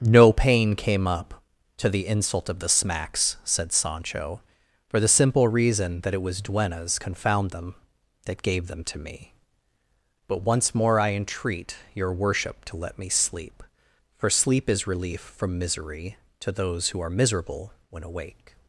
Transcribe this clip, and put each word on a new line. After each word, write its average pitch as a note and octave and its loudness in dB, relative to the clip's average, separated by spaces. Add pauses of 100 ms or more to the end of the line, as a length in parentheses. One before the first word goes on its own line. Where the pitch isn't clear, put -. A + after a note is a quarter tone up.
"No A2+ 8
pain A2+ 2
came G2 0
up F2+ -4 (340)
to - 0
the F#2+ 0
insult G#2 -2
of F#2 -4
the F2 -6
smacks," - 0
said - -2
Sancho, D#2+ -4 (480)
"for A2+ 0
the G#2+ 4
simple C3+ 6
reason G#2 2
that F#2+ -2
it F#2+ -2
was F#2 -4
duennas, G2 -2
confound G2+ -2
them, F2 -10 (480)
that - -8
gave F#2 0
them E2 -10
to - -8
me; - -14 (920)
but F#2+ -2
once A#2 2
more A2+ 4
I G#2 2
entreat G2+ -4 (180)
your F#2 -2
worship G2 -2
to - -12
let - -8
me F#2 -10
sleep, - -4 (540)
for G#2+ 0
sleep C3 2
is G2+ 0
relief F2+ -4
from F2+ -6
misery E2 -6 (240)
to G2 -4
those F2 -2
who F#2 -4
are E2 -4
miserable F#2+ -2 (160)
when E2 -14
awake." E2 -12 (120)